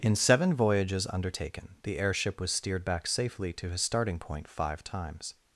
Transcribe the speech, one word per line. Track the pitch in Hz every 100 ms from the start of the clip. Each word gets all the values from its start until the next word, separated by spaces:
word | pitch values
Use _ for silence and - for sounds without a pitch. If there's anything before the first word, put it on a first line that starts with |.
In | 117
seven | 104 - 127 185
voyages | 139 110 101 95 95 95
undertaken | 92 92 - 76 - - -
the | - 82
airship | 98 92 104 -
was | 90
steered | - 101 92
back | 92 85
safely | - - 123 - 92
to | - 90
his | 87
starting | - 117 110 85
point | - 76 71
five | - 78 76
times. | - 98 82 78 - - _